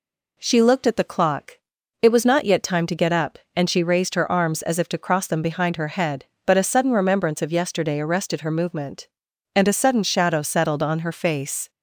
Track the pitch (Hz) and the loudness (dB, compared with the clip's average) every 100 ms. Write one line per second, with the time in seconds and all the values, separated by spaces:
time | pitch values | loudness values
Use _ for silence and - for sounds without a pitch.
0 | _ _ _ _ - 240 226 262 240 - | _ _ _ _ 0 4 4 4 0 -2
1 | 180 - 165 143 - - _ _ _ _ | -4 -2 -2 -2 -10 -20 _ _ _ _
2 | 233 233 240 202 202 180 - 175 170 165 | 4 4 4 2 2 0 0 -2 -2 0
3 | 170 170 151 - _ - 180 180 170 180 | 0 0 -2 -8 _ -2 0 0 2 0
4 | 185 180 156 180 165 160 - 170 170 175 | 0 -2 -2 0 0 -2 -2 -2 -2 -6
5 | - 185 - 160 165 160 175 170 151 196 | -2 -2 0 -2 -2 -2 -4 -2 -6 -2
6 | 160 139 _ _ - 185 190 254 262 226 | -4 -4 _ _ 2 2 4 0 2 2
7 | 190 196 175 151 156 170 175 - 156 147 | 2 2 0 -4 -2 -2 -2 -4 -2 -2
8 | 151 180 - 156 156 160 175 165 143 - | -2 -4 -4 -6 -4 -2 -2 -4 -8 -12
9 | - _ _ _ _ 196 190 - 262 247 | -20 _ _ _ _ 2 2 2 2 2
10 | 190 - 175 160 151 175 160 147 151 160 | 0 0 2 0 0 0 0 0 -2 -2
11 | 170 - 175 147 139 - - _ | -4 -2 -2 -2 -6 -8 -10 _